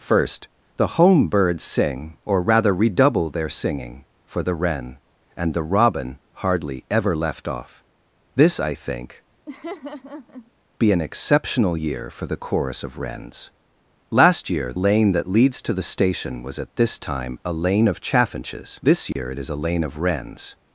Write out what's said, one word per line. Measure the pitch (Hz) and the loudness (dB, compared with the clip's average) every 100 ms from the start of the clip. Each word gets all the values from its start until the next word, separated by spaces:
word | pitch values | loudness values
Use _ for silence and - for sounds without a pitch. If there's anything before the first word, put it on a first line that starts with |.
First, | - 104 64 - - _ _ - | 4 2 2 -6 -14 _ _ -2
the | - - | -2 4
home | 180 180 90 | 6 6 4
birds | 101 92 87 | 2 2 0
sing, | - - 80 65 78 78 | -2 0 0 -2 -10 -12
or | - 95 | -2 0
rather | 90 113 104 | 4 4 4
redouble | 90 110 92 135 113 82 | 2 2 4 4 4 -2
their | 80 78 | -2 -4
singing, | - 85 71 60 64 _ _ | -4 -4 -4 -8 -14 _ _
for | _ 90 | _ -4
the | 82 | -2
wren | 82 87 73 64 67 _ _ _ - | 0 -2 -2 -6 -14 _ _ _ -2
and | 85 | 0
the | 80 | 0
robin | 78 98 117 80 65 67 _ | 0 4 4 2 -6 -10 _
hardly | - 95 92 76 65 _ | -6 -2 0 -2 -8 _
ever | 110 101 | 0 0
left | 80 80 - - | 0 -2 -4 -8
off. | 64 62 - _ _ _ _ _ | -8 -10 -20 _ _ _ _ _
This, | - 165 - | 2 4 4
I | 76 | -4
think, | 73 - 62 62 - _ _ - - 339 339 262 262 - 302 - 254 - _ _ _ | -4 -6 -8 -8 -16 _ _ -18 -14 -12 -12 -12 -14 -16 -18 -18 -20 -20 _ _ _
be | 110 | 2
an | 92 | 2
exceptional | 78 - - 147 - - 98 | -2 -8 0 0 2 0 0
year | 82 78 62 60 | 0 -2 -4 -8
for | - 76 | -10 -6
the | 78 | -6
chorus | - 90 67 64 | -2 -2 -2 -6
of | 67 67 | -10 -8
wrens. | 65 57 57 - - _ _ _ _ _ _ | -8 -8 -14 -14 -18 _ _ _ _ _ _
Last | 113 165 170 - | 4 4 4 -2
year | 82 64 76 | -2 -2 0
lane | 98 107 107 | 2 4 4
that | 87 90 | 2 2
leads | 101 131 - | 4 4 2
to | - | -4
the | 92 | -2
station | 90 - 95 92 67 62 | -4 0 0 0 -6 -8
was | 62 71 | -8 -8
at | 65 | -8
this | - - - | 0 0 0
time | - 67 64 64 | -6 -4 -4 -6
a | 87 | -6
lane | 82 87 101 113 | -2 2 4 2
of | 85 | 2
chaffinches: | - 127 120 69 - - - - | 0 0 0 -4 -10 -12 -14 -2
this | 135 175 - | 2 2 0
year | 69 64 | -4 -4
it | 67 | -6
is | 67 | -6
a | 73 | -4
lane | 80 87 | -2 0
of | 76 71 | -2 -2
wrens. | 87 73 57 52 - - _ | -2 -2 -6 -14 -16 -16 _